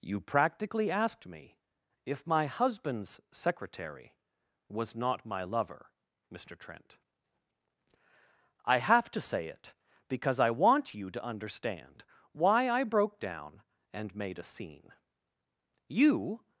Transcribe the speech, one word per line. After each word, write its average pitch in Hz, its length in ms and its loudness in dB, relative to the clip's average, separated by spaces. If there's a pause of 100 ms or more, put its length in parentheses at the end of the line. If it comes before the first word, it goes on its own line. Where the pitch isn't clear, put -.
You 101 180 -4
practically 165 680 0
asked 214 380 -2
me 156 320 -18 (480)
if 139 180 -6
my 156 220 2
husband's 143 800 -2
secretary 78 880 -6 (500)
was 110 280 -6
not 120 320 -2
my 98 160 -4
lover, 95 480 -4 (400)
Mister 90 240 -14
Trent - 420 -18 (1700)
I 127 140 6
have 220 320 4
to 180 100 -4
say 85 260 -4
it, - 280 -16 (320)
because 131 320 0
I 120 100 6
want 214 460 4
you 190 160 -6
to - 120 -8
understand 98 800 -8 (280)
why 208 360 2
I 247 160 0
broke 208 360 0
down 80 420 -8 (320)
and 101 220 -8
made 98 240 -4
a - 40 -12
scene. - 480 -14 (960)
You 180 560 4 (180)